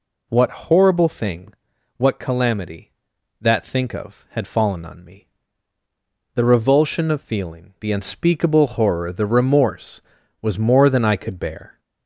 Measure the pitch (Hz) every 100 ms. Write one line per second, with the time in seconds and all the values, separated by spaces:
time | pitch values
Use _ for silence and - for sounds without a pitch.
0 | _ _ _ 117 127 - - 175 190 175
1 | 165 - 104 85 95 _ _ _ _ _
2 | 131 - - 127 120 107 87 85 _ _
3 | _ _ _ _ 113 113 - 131 127 -
4 | 98 _ _ - 98 - 107 90 82 82
5 | 87 95 _ _ _ _ _ _ _ _
6 | _ _ _ - 120 123 113 139 156 -
7 | 160 151 _ 107 87 82 92 _ 107 101
8 | - - 170 170 165 156 147 - 107 85
9 | 85 90 104 120 131 143 117 90 - -
10 | _ _ _ _ 110 95 110 131 143 127
11 | 110 104 - 90 82 80 - _ _ _